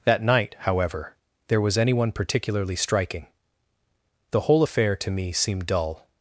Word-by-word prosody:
That 115 -2 +4
night, 120 -2 +3
however, 90 -2 -2 0.3
there 110 -2 +3
was 105 0 +1
anyone 120 0 +2
particularly 105 -3 -2
striking. 90 -3 -1 1.0
The - - +2
whole 155 +2 +5
affair 115 -9 +2
to - - -5
me 95 -2 -4
seemed 95 -2 0
dull. 80 -4 -3
105 Hz, 145 wpm, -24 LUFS, 95-115 Hz, 1.0 s, whole